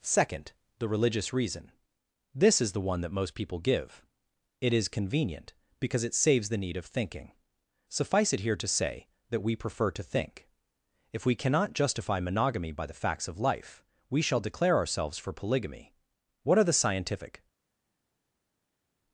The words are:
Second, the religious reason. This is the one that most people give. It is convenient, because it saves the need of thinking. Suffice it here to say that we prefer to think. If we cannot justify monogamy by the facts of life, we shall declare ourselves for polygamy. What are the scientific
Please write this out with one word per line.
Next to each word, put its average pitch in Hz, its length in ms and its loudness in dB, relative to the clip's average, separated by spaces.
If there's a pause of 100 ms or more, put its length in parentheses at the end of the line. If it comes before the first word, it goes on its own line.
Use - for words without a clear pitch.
Second, 85 500 0 (260)
the 117 80 -2
religious 107 440 2
reason. 110 400 -4 (640)
This 180 260 6
is 110 120 2
the 101 100 -2
one 92 200 0
that 85 100 -2
most 98 240 -2
people 90 240 -6
give. 85 440 -2 (560)
It 123 140 2
is 113 140 2
convenient, 107 680 -4 (260)
because 120 240 -2
it 117 120 -4
saves 123 340 4
the 113 80 -2
need 90 180 -4
of 87 120 -6
thinking. 85 460 -6 (540)
Suffice 202 460 2
it 113 60 -2
here 107 160 0
to 92 120 -6
say 65 400 -2 (220)
that 110 140 -2
we 113 120 0
prefer 107 360 -2
to - 100 -8
think. - 480 -6 (640)
If 113 140 -2
we 123 80 4
cannot 151 380 0
justify 110 460 0
monogamy 92 520 0
by 78 160 -6
the 76 80 -12
facts - 320 -2
of 90 120 -10
life, - 440 -4 (260)
we 151 140 2
shall - 160 2
declare 165 360 2
ourselves 80 440 -2
for 92 140 -8
polygamy. 98 600 -4 (500)
What 165 140 6
are 214 80 6
the 170 80 2
scientific - 680 -2 (1700)